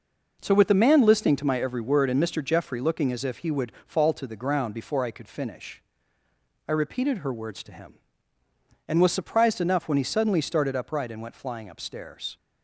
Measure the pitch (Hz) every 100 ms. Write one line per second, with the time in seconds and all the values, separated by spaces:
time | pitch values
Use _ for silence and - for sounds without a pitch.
0 | _ _ _ _ - 196 202 190 247 311
1 | 214 214 165 139 143 127 127 123 113 143
2 | 135 127 170 - 139 160 - 120 139 165
3 | 135 123 131 120 165 147 120 - _ 165
4 | 151 151 123 107 127 143 117 110 - 143
5 | 123 - 107 - 123 - - - _ _
6 | _ _ _ _ _ _ - 156 147 -
7 | 262 220 139 117 110 101 - 87 90 -
8 | _ _ _ _ _ _ _ _ - 160
9 | 180 - - 226 226 - 175 185 - 143
10 | 127 220 220 180 - 165 139 131 120 151
11 | 120 110 117 - 131 117 104 85 - 117
12 | 82 71 - - _ _